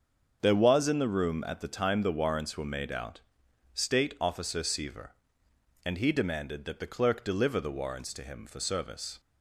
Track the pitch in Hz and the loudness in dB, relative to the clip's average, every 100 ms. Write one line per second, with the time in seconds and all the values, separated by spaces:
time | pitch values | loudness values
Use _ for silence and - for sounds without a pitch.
0 | _ _ _ _ 104 104 117 139 143 151 | _ _ _ _ 4 8 8 8 4 2
1 | 127 95 87 82 - - - - 95 101 | 2 2 2 0 -4 -6 -8 -2 0 2
2 | 98 78 78 78 76 - 73 71 67 64 | 0 2 0 0 -4 -6 -6 -6 -6 -6
3 | 57 - _ _ _ _ _ - - 127 | -8 -14 _ _ _ _ _ -6 2 2
4 | 147 - 87 85 85 85 80 - 73 58 | 2 0 -2 -2 -6 -4 -2 -4 -6 -10
5 | - _ _ _ _ _ _ _ 87 90 | -16 _ _ _ _ _ _ _ -6 0
6 | 131 147 95 78 69 73 71 80 85 - | 2 2 0 -2 -6 -8 -8 -10 -10 0
7 | 120 117 - 95 135 113 73 67 67 65 | 2 2 -2 0 2 0 -2 -4 -6 -6
8 | 62 - 67 64 55 67 - 95 64 - | -10 -10 -12 -14 -14 -8 -4 -2 -4 -10
9 | - - _ _ | -12 -12 _ _